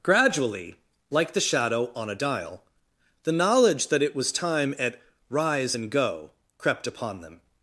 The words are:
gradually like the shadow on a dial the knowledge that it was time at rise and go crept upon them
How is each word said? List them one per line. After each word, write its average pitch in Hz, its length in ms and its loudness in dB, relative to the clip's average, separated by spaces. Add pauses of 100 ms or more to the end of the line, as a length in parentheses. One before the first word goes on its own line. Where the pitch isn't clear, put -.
gradually 147 720 2 (340)
like 160 220 0
the 202 60 0
shadow 120 560 0
on 110 140 -6
a 101 60 -6
dial 104 480 -6 (600)
the 160 80 -2
knowledge 185 580 4
that 147 120 4
it 143 140 0
was 131 160 -2
time 151 480 -2
at 123 200 -2 (300)
rise 143 460 0
and 113 180 -6
go 98 400 -2 (260)
crept - 300 -2
upon 104 340 -8
them 82 200 -18 (220)